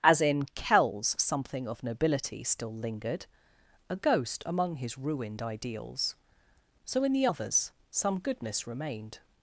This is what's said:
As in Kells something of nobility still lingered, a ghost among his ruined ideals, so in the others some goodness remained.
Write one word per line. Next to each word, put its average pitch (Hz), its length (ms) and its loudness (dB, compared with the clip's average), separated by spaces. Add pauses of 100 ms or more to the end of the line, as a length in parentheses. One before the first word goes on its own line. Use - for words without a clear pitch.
As 160 160 10
in 143 260 4 (100)
Kells 123 640 2
something 131 480 -4
of 113 160 -8
nobility 123 600 0
still 113 300 -4
lingered, 113 540 -6 (600)
a - 80 -4
ghost 190 520 2
among 175 300 0
his 120 200 -6
ruined 127 460 -4
ideals, 113 720 -6 (680)
so 262 180 0
in 269 100 4
the 269 140 4
others - 460 0 (200)
some 190 280 0
goodness - 460 -4
remained. 117 540 -8 (240)